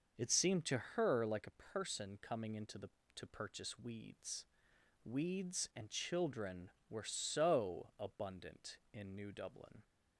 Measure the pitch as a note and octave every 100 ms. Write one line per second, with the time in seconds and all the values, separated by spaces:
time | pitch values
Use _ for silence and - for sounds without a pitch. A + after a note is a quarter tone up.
0 | _ - B2 - F3+ F#3 - B2+ - -
1 | A3 B2+ A2 G#2+ - - - F#4+ F#3+ -
2 | G2 G2+ - A#2 A2 G#2+ G#2 G#2+ G2 _
3 | _ - - - G#2 - F#2+ - A#2+ A2+
4 | G#2+ - - - - _ _ _ _ _
5 | - C3 E3+ F#3 F#3 - - - G#2+ -
6 | - F3 E3+ A#2+ G2 F#2 F2+ _ _ A2
7 | - - - - E3 D3 G2 E2+ - -
8 | G2 - G2+ F#2 E2+ - - - _ A2
9 | G2 G2 G2+ G2 F#2+ - - - - _
10 | _